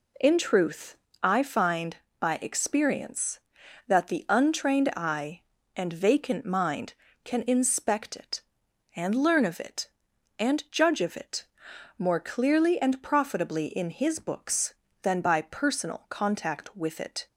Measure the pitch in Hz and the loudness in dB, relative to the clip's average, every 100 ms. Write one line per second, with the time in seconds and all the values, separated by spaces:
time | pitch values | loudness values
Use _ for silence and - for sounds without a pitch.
0 | _ - 269 339 - 202 170 - - - | _ 2 4 4 4 4 4 -2 -16 -20
1 | _ _ 185 220 277 226 180 170 165 - | _ _ 2 2 0 0 0 0 -6 -10
2 | _ _ 170 160 - - - 294 294 - | _ _ -2 -2 -4 -6 -2 0 0 -2
3 | - - - - _ _ - - - 185 | -6 -8 -8 -8 _ _ -20 -20 2 2
4 | - 175 - 214 294 311 277 277 277 - | 2 -6 0 2 2 2 0 2 0 0
5 | 170 151 147 175 _ _ _ - 180 165 | -4 -4 -6 -12 _ _ _ -6 -6 2
6 | 196 285 - 180 - 185 175 147 - _ | 4 4 2 -4 -2 0 0 -2 -8 _
7 | _ _ - 240 226 254 254 - - 214 | _ _ -6 -4 2 2 2 0 0 -2
8 | - - - - _ _ _ _ _ - | -4 -16 -10 -12 _ _ _ _ _ -6
9 | 175 233 302 320 202 165 - - - _ | -2 2 4 4 2 -2 -10 -8 -10 _
10 | _ _ _ - 226 294 - - 320 302 | _ _ _ -2 0 0 -2 2 2 4
11 | 170 - - - - _ - - - - | -4 -6 -10 -12 -12 _ -20 -20 -20 -2
12 | 180 170 - - 262 311 330 349 262 262 | 0 0 -2 0 2 4 4 4 0 -2
13 | - 294 277 185 170 160 151 185 175 - | 0 0 0 -4 -2 -2 -4 -4 -4 -2
14 | 302 311 - 147 - - - _ _ _ | -2 -2 -6 -8 -4 -4 -4 _ _ _
15 | 202 185 180 160 - - 285 269 170 - | -2 0 2 2 0 -2 -2 -2 -6 -8
16 | _ - 208 208 160 147 - 196 160 - | _ -2 -2 0 -2 -6 -10 -6 -6 -4
17 | - - - | -10 -10 -12